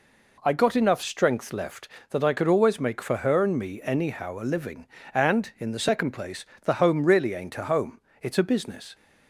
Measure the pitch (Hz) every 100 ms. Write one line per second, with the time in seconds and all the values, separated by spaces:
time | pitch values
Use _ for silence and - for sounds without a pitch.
0 | _ _ _ _ 143 147 233 247 214 170
1 | - - 170 117 - 104 85 - - -
2 | _ 147 151 139 165 185 220 202 127 110
3 | - 117 135 160 202 160 95 98 - 135
4 | 165 - 90 92 117 170 131 76 - -
5 | - 131 143 220 - _ 113 113 - 214
6 | 156 - 92 92 - - - 131 175 156
7 | 151 190 127 92 90 - 101 160 101 -
8 | _ _ 131 - 180 247 - - - -
9 | _ _